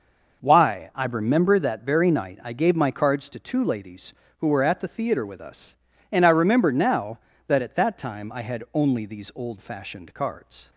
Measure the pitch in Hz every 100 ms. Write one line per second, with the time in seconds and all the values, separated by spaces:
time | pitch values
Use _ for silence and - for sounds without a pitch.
0 | _ _ _ _ 131 160 143 95 82 -
1 | 127 117 107 151 180 202 143 110 120 156
2 | 180 143 95 95 120 120 170 165 143 -
3 | 143 139 - 123 - 254 220 107 92 90
4 | - _ _ _ 156 143 139 180 185 -
5 | 233 175 104 90 78 - - _ _ _
6 | _ 185 175 160 175 247 180 127 220 170
7 | 104 113 _ _ - 139 120 - 180 -
8 | 131 104 104 120 113 117 117 151 147 123
9 | 104 104 98 - 120 101 - 101 101 98
10 | 82 - 135 78 _ - -